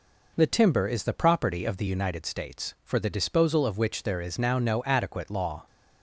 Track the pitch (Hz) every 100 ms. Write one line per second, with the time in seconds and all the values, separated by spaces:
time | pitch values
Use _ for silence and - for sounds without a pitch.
0 | _ _ _ - 160 - 214 113 98 117
1 | - - 165 170 107 87 113 95 101 92
2 | 95 85 - - 73 - - - _ 120
3 | 98 95 - 165 165 156 127 98 110 -
4 | 113 90 87 98 123 127 120 110 135 131
5 | 98 95 80 101 87 76 - _ _ _